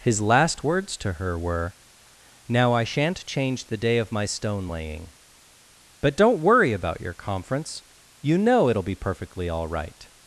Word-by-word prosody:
His 120 -4 +2
last 115 +10 +4
words 185 +7 -1
to 100 - -5
her 90 0 -5
were: 85 +1 -4 0.7
"Now 120 0 +4
I 120 -1 +2
shan't 150 +9 -1
change 130 -3 -3
the 115 - -5
day 115 +2 +1
of 115 -4 -2
my 105 -2 -2
stone 100 -2 -4
laying. 80 +1 -10 0.9
But 140 0 +1
don't 220 -1 +6
worry 205 - +6
about 90 -5 -4
your 85 - -8
Conference. 105 - -6 0.4
You 155 +5 +2
know 235 +2 +5
it'll 105 -5 +1
be 95 - -4
perfectly 90 0 -7
all 80 -1 -4
right!" 80 -2 -9
110 Hz, 170 wpm, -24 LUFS, 90-140 Hz, 0.9 s, don't